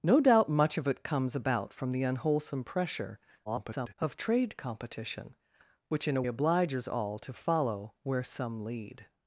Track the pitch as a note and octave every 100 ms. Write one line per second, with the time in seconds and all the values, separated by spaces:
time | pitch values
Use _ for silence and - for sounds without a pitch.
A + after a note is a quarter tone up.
0 | D#3+ C4+ C4+ A3+ - D3+ D3+ - C3+ C3
1 | - C#3+ C3 C3 B2+ A#2 G2+ - C3 B2+
2 | C3 B2 D#3 D3 D3 C3+ A#2+ F#3 F3+ -
3 | G2+ G#2 _ - G#2+ A#2 - A2+ A#2+ -
4 | D3+ - - A#3+ A#3+ - C3 A2+ A#2+ -
5 | A2 - A2+ - _ _ _ _ _ D3+
6 | - C3+ B2 A#2 D3+ F3 F3 C3 - A#2+
7 | G#2 G#2 - - - E3 C3 G#2 G#2+ _
8 | C3+ B2+ B2 - A#2+ A2+ G#2+ A#2+ G#2 -
9 | - _